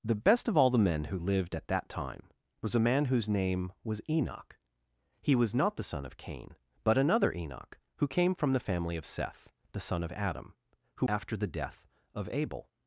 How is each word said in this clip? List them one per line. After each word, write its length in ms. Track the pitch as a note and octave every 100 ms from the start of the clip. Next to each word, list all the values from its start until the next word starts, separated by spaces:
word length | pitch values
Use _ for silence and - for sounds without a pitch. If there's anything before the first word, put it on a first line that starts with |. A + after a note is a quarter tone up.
The 120 | A2+
best 320 | G#2+ F3+ A#3 -
of 100 | E3+
all 140 | C3
the 80 | B2
men 280 | G2 D#2 D2+
who 140 | F#2
lived 340 | E2+ G2 F2
at 140 | D#2+ -
that 220 | F#2 -
time 400 | - C2+ G1+ - _ _ _
was 120 | A2
a 60 | A#2
man 260 | A#2 C3+ C#3
whose 220 | B2+ G#2+
name 460 | G2+ F#2 F#2 F#2 -
was 180 | A2+ G#2+ -
Enoch. 500 | D#3 E2+ A2 - - _ _ _ _ _ _
He 160 | - B2+
was 180 | A2+
not 220 | A#2+ F#3 -
the 80 |
son 220 | - D2 C2+
of 100 | -
Cain, 400 | - C#2 G#1 - _ _ -
but 120 | A#2
another 360 | C#3+ A3+ A3
Enoch, 440 | F2 D#2 C2 - - _ _
who 100 | C#3+
came 260 | - F3
from 200 | F#3 C#3+
the 80 | C3
family 340 | - F2+ E2+ E2+
of 80 |
Seth, 460 | - - - - - _ _
the 60 | G#2
son 220 | - F2
of 120 | E2
Adam, 400 | E2+ G2+ C2+ G1+ - _ _ _ -
who 100 | -
after 260 | G#2 - G2+
the 100 | G2
death 400 | D#2+ C#2 - _ _ _
of 160 | G#2 F#2+
Abel. 400 | C#3 D3 C2+ - _